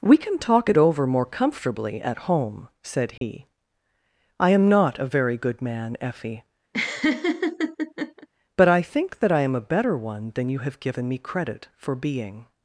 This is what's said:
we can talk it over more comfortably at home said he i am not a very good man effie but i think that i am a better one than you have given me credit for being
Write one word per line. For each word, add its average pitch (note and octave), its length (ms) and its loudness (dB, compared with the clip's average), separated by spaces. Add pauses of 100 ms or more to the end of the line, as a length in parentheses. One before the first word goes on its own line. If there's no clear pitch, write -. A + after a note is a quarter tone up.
we B3 140 8
can F#4+ 220 -4
talk A#3 320 2
it G3+ 80 4
over D3+ 300 4
more B2+ 180 2
comfortably A2+ 760 -4
at - 300 -6
home B2 380 -2 (160)
said A#2+ 280 -4
he - 340 -10 (920)
i F3+ 120 4
am G3 180 6
not G3+ 280 4
a C3+ 100 -4
very B2 300 0
good A#2+ 240 -4
man A#2 380 -6
effie A2+ 460 -8 (2000)
but F3+ 120 6
i F3 160 4
think F4 340 -4
that G3 140 2
i D3+ 100 4
am C3+ 140 0
a A2+ 160 -4
better G3+ 260 0
one A2 380 -8
than B2+ 120 -2
you C3+ 120 -4
have C3+ 200 -8
given B2 300 -6
me C3 80 -4
credit - 580 -8
for C#3 200 -6
being A#2+ 500 -8 (180)